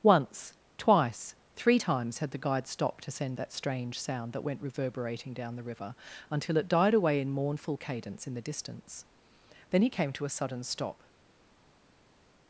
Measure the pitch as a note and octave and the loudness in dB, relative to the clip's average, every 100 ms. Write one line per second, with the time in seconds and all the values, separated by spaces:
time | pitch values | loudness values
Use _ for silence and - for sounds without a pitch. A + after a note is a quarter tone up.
0 | G#3+ F3 B2+ - - - _ - - F#3+ | 10 8 6 -10 -16 -20 _ 0 6 6
1 | B2 - - - _ - A#3 A#3+ - C3 | 6 -2 -16 -18 _ 0 4 4 4 0
2 | A#2+ - D3 C#3 C#3+ C3+ B2+ - C#3+ - | 0 -4 -6 -2 0 -2 -2 -2 -4 -4
3 | - - C3+ B2+ C3 - D3 C3 B2 - | -12 -6 -6 -6 -8 -6 -4 -4 -6 -6
4 | - B2+ A#2 A#2 C#3+ B2 C#3 C#3 C3 B2+ | -6 -6 -4 -4 -4 -6 -6 -4 -4 -4
5 | A#2+ A#2 C3 B2 A#2+ A#2+ A#2+ A#2 G2+ - | -6 -6 -8 -8 -8 -8 -10 -8 -10 -10
6 | - - - D3+ - D#3+ F3+ E3+ G3 A3 | -16 -18 -4 -4 2 0 4 4 6 6
7 | E3+ C#3+ C3+ C#3 C#3+ D3 - C#3+ - B2 | 4 2 0 0 -2 -2 -4 -6 -4 -6
8 | G2+ G2+ - B2 C3 D3+ - A#2 - - | -8 -10 -8 -8 -8 -8 -10 -14 -14 -18
9 | - _ _ _ _ - - F#3 A#3+ - | -18 _ _ _ _ -20 2 4 4 2
10 | C#3+ C3+ C#3+ - C3+ B2 B2 - A#2 - | -2 -2 -6 -2 -4 -4 -8 -4 -4 -6
11 | - _ _ _ _ _ _ _ _ _ | -20 _ _ _ _ _ _ _ _ _
12 | _ _ _ _ | _ _ _ _